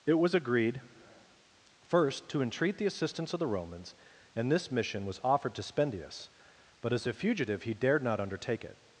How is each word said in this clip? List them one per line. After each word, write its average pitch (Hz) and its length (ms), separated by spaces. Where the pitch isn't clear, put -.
It 156 100
was 175 180
agreed 123 480
first 156 460
to 151 120
entreat 165 360
the 214 80
assistance 165 480
of 175 60
the 165 80
Romans, 87 480
and 117 160
this 170 200
mission 110 340
was 95 180
offered 135 320
to 107 60
Spendius, 101 680
but 117 140
as 120 120
a 120 80
fugitive 147 500
he 113 100
dared 131 280
not 113 180
undertake 101 440
it. - 140